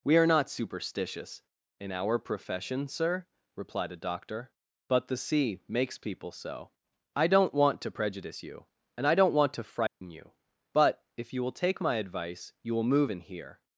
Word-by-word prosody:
"We 155 +3 +6
are 165 0 +8
not 155 -4 +5
superstitious - - -5 0.4
in 100 -1 -8
our 100 +6 +1
profession, 130 +5 -4
sir," 175 +5 -1 0.3
replied - - -5
a - - -9
doctor, 110 +8 -6 0.4
"but 125 -1 +3
the 130 - -2
sea 135 - 0
makes 125 +2 -1
people 95 -4 -7
so. - - -10 0.4
I 155 +3 +5
don't 195 +1 +6
want 145 0 +4
to - - -4
prejudice 100 -3 -4
you, - - -13 0.3
and 125 - -2
I 145 - +6
don't 190 -1 +6
want 145 -2 +4
to 115 - -5
frighten 110 -4 -4
you, 80 -1 -16 0.4
but - - +5
if 120 +1 -9
you 125 -1 -1
will 125 - -1
take 180 +5 0
my - - +2
advice 90 -4 -5
you 115 -1 -3
will 115 0 +1
move 140 +2 +4
in 95 -4 -5
here. 90 0 -13
125 Hz, 185 wpm, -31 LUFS, 100-145 Hz, 0.4 s, are